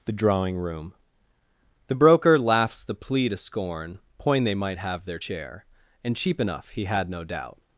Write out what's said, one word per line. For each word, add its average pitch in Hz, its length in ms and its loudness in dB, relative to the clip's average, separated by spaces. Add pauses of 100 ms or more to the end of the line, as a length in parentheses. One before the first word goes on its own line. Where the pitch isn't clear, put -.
THE 113 60 -4
DRAWING 95 460 2
ROOM 82 380 -8 (880)
The - 80 -4
broker 160 460 8
laughs 113 440 2
the 110 120 -8
plea 131 340 -2
to 98 80 -4
scorn; 87 640 -8 (180)
point 135 280 2
they 101 100 0
might 98 240 -4
have 92 260 -8
their 85 140 -10
chair, 82 500 -12 (380)
and 120 100 -2
cheap 185 240 -2
enough, 92 300 -4
he 107 160 -8
had 95 240 -2
no 87 160 -8
doubt. 78 340 -10 (180)